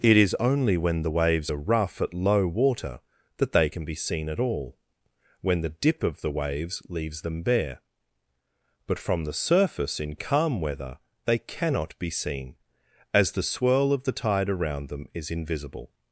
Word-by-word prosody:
It 110 -2 +8
is 105 -3 +7
only 125 -5 +3
when 85 -1 0
the 80 - -1
waves 80 -1 +2
are 75 - -1
rough 100 +6 0
at - - -1
low 95 +2 +3
water 110 - 0 0.4
that - - +1
they 80 -2 +5
can 80 +1 -7
be 80 0 -6
seen 80 0 -2
at 75 - -5
all, 115 - -2 0.6
when 90 -3 +1
the 80 - -2
dip 150 - +1
of 75 - -1
the 75 - -1
waves 75 +4 -3
leaves 80 -3 -5
them 85 0 -5
bare; 85 - +1 1.0
but - - -2
from 85 -3 -1
the 75 - -5
surface 175 - +2
in 75 0 -5
calm 145 - +1
weather 70 -4 -5 0.3
they 115 0 +3
cannot 140 - -3
be 85 -2 -4
seen 70 -5 -4 0.6
as - - +6
the - - -2
swirl 130 +2 +3
of 140 -2 +1
the 130 - 0
tide 100 -5 0
around 75 -7 -2
them 75 0 -8
is 80 -1 -6
invisible. 80 -4 -5
85 Hz, 180 wpm, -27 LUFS, 75-115 Hz, 1.0 s, It